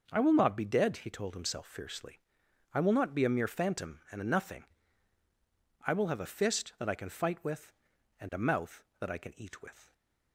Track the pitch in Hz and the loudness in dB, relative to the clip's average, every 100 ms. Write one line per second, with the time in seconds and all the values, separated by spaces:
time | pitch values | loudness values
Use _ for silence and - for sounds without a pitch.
0 | - 202 294 311 147 104 101 120 214 - | -2 2 6 6 6 2 2 4 4 0
1 | - - 98 90 85 76 - - 69 - | -10 -6 -6 -4 -6 -6 -10 -12 -10 -10
2 | - - _ _ _ _ _ 131 180 233 | -14 -20 _ _ _ _ _ 2 4 4
3 | 220 143 123 123 113 - 196 117 85 78 | 2 4 4 4 2 0 -2 -2 -6 -10
4 | - 101 101 180 - 67 - _ _ _ | -12 -6 0 0 -2 -14 -16 _ _ _
5 | _ _ _ _ _ _ _ _ - 175 | _ _ _ _ _ _ _ _ -2 0
6 | 190 120 90 - 208 - - _ 110 95 | 0 -4 -6 -2 -2 0 -6 _ -4 -4
7 | 95 - 165 170 147 151 - _ _ _ | -6 -4 -4 -2 -6 -6 -10 _ _ _
8 | _ _ 98 92 120 101 85 - _ _ | _ _ -10 -2 0 0 -2 -14 _ _
9 | 92 87 95 - 104 - - - - _ | -6 -6 -8 -14 -14 -14 -16 -18 -20 _
10 | _ _ _ | _ _ _